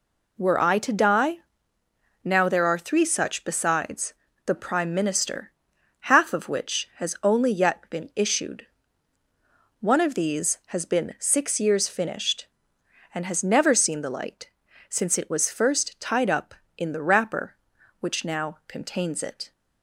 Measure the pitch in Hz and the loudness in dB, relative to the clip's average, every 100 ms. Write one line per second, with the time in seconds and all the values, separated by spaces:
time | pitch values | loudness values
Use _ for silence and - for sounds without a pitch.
0 | _ _ _ - 185 170 170 202 233 202 | _ _ _ -2 0 4 4 2 0 2
1 | 208 208 285 339 _ _ _ _ _ _ | 4 4 2 -2 _ _ _ _ _ _
2 | _ _ 180 185 185 185 170 170 - 311 | _ _ 0 2 4 2 2 0 0 0
3 | 330 - - - - 165 170 160 - - | 2 0 -2 -2 -6 -2 0 0 -2 -8
4 | - _ _ _ - 185 - 185 170 175 | -10 _ _ _ -4 -4 -2 -4 -2 0
5 | 202 185 - - - _ _ _ _ _ | 0 -2 -4 -8 -12 _ _ _ _ _
6 | - 277 320 170 - 139 - - - - | 4 4 4 -6 -4 -6 -4 -8 -8 -8
7 | 175 - 202 226 254 180 180 - _ 165 | -8 0 2 4 2 2 0 0 _ -10
8 | - - 208 - - - - _ _ _ | -6 -4 -2 -2 -4 -12 -18 _ _ _
9 | _ _ _ _ _ _ _ _ 208 285 | _ _ _ _ _ _ _ _ 2 2
10 | 339 233 160 151 165 - _ 180 170 175 | 2 0 -2 -2 -2 -4 _ -8 0 -2
11 | 160 - - 285 285 - 214 202 - - | -2 -8 -2 0 0 0 2 2 0 -4
12 | 165 - - - - _ _ _ _ _ | -6 -4 -6 -6 -10 _ _ _ _ _
13 | - 180 180 175 185 240 302 226 - 151 | -12 -8 -4 -2 4 4 6 4 2 -2
14 | 143 120 - _ - _ _ - _ - | -6 -6 -8 _ -20 _ _ -20 _ -4
15 | 180 - - 156 - - 247 285 - - | 0 -2 -2 -2 -2 2 2 2 -4 -8
16 | - 233 233 151 - - _ - 165 151 | -2 0 2 0 -2 -20 _ -8 -6 -4
17 | 156 202 220 - - _ _ _ _ _ | 4 4 4 -6 -6 _ _ _ _ _
18 | 175 - 170 156 156 160 - - - - | -6 -4 -4 -4 -6 -10 -14 -12 -8 -4
19 | 180 147 - - - _ _ _ | -4 -4 -8 -10 -18 _ _ _